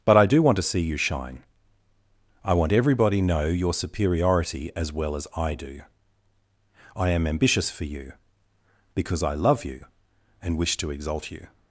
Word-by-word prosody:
But 110 -1 +8
I 105 - +10
do 145 +10 +5
want 145 -5 +6
to 95 - -1
see 90 - 0
you 80 -2 -3
shine. 65 -2 -3 1.0
I 95 - +1
want 85 0 +1
everybody 110 -4 +4
know 85 -5 +1
your 85 +2 0
superiority 90 -4 0
as 80 -2 -4
well 75 -1 -4
as 75 - -7
I 80 -2 -2
do. 70 0 -12 1.1
I 90 -1 0
am 85 -2 0
ambitious 75 +1 +2
for - - -8
you, 70 -2 -11 0.8
because - - -3
I 70 - -1
love 75 - +2
you 65 -1 -11 0.6
and 85 -3 -4
wish 85 +1 +1
to 80 - -4
exalt 75 +1 -6
you." - - -15
85 Hz, 170 wpm, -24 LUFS, 75-90 Hz, 1.1 s, I